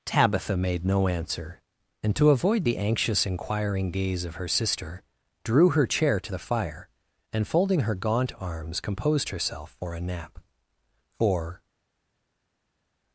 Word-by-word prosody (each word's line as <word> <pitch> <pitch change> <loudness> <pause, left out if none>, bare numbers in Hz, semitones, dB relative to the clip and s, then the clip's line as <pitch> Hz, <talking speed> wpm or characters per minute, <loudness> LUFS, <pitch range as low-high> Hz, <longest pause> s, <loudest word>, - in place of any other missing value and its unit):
Tabitha 95 0 +2
made 90 -1 -1
no 95 0 +2
answer, 85 -2 -4 0.4
and 105 -1 +1
to 150 0 +7
avoid 185 - +2
the 120 - +1
anxious 105 0 +2
inquiring 95 0 -2
gaze 95 -2 -2
of 85 -1 -8
her 90 +1 -6
sister, 90 -3 0 0.4
drew 150 +11 +6
her 150 -5 +4
chair - - +2
to - - -9
the - - -4
fire, - - -4 0.5
and 110 -1 0
folding 185 0 +3
her 110 -2 -1
gaunt 115 +6 0
arms, 85 -2 -5
composed 140 +9 0
herself - - -4
for 90 -2 -6
a 85 - -7
nap. 90 -3 -7 0.8
For 90 -5 0
95 Hz, 140 wpm, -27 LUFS, 90-115 Hz, 0.8 s, to